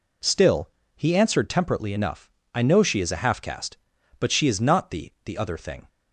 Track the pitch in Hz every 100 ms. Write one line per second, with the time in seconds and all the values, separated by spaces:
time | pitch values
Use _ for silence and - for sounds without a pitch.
0 | _ _ - - 185 80 80 _ _ _
1 | 151 175 220 - 113 135 - 107 107 101
2 | 98 - _ _ _ 120 123 190 208 104
3 | 85 85 123 110 - 64 - - _ _
4 | _ _ 120 - 147 95 123 175 - 90
5 | - _ - 98 101 80 - 65 - _
6 | _